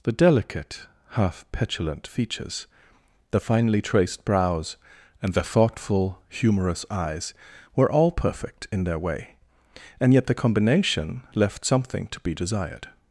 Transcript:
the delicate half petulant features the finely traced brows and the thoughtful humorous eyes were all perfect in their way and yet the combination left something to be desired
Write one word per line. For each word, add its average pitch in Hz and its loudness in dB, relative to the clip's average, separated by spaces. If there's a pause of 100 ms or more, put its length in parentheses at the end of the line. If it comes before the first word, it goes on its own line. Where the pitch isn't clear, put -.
the 120 0
delicate 123 2 (220)
half - -2
petulant - -4
features - -8 (640)
the 107 2
finely 113 2
traced - 0
brows 90 0 (460)
and 95 -2
the 90 2
thoughtful 98 0
humorous 95 0
eyes 82 -6 (420)
were 135 2
all 160 4
perfect - -4
in 95 -2
their 85 -2
way 82 -6 (640)
and 127 6
yet 127 6
the 127 0
combination 107 0 (100)
left 104 0
something 131 -2
to - -12
be 82 -4
desired 92 -6 (220)